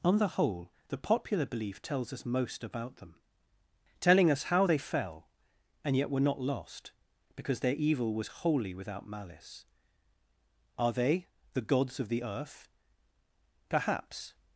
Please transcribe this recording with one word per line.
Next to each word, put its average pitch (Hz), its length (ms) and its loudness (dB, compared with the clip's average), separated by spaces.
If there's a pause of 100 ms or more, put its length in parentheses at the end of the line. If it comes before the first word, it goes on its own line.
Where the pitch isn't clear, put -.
On 190 140 4
the 208 120 2
whole, 98 420 -2 (160)
the 139 100 -4
popular 208 480 0
belief 110 340 -6
tells 131 320 -6
us 120 140 -10
most 123 380 -2
about 120 320 -8
them, - 260 -18 (800)
telling 180 300 8
us 139 140 2
how 185 220 4
they 170 140 4
fell, 92 500 -4 (560)
and 135 120 2
yet 139 160 0
were 135 80 0
not 139 200 2
lost, 127 520 -6 (440)
because 123 240 -4
their 127 140 2
evil 131 400 0
was 110 140 -2
wholly 117 480 0
without 98 340 -8
malice. 98 560 -12 (1120)
Are 117 140 2
they 135 340 0 (280)
"the 127 80 0
gods 131 360 2
of 107 120 -4
the 117 120 0
earth?" 120 460 -8 (1040)
Perhaps! - 640 -4 (200)